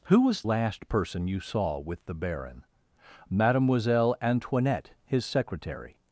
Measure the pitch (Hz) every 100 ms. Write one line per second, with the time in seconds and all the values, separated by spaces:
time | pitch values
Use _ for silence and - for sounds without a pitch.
0 | - 208 262 208 107 113 113 - - 110
1 | 87 92 90 95 - 113 90 71 76 85
2 | - 80 90 78 64 64 - _ _ _
3 | - - - 95 110 131 131 123 113 117
4 | 117 123 120 123 - 131 131 113 - _
5 | _ 131 - 139 123 85 80 120 - _
6 | _